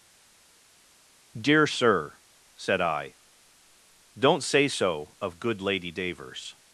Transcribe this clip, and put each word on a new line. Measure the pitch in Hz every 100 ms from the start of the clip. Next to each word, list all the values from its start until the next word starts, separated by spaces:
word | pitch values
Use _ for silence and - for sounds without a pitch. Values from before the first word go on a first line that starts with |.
| _ _ _ _ _ _ _ _ _ _ _ _ _ 123
Dear | 113 151 147
sir, | - 120 92 73 - _ _ _
said | - - 95
I, | 87 76 73 _ _ _ _ _ _ _ _ _ _ -
don't | 131 170
say | - 143 143
so | - 98 76 76 _
of | 98 85
good | 117 107
Lady | 98 98 87
Davers. | 80 92 80 65 - - - _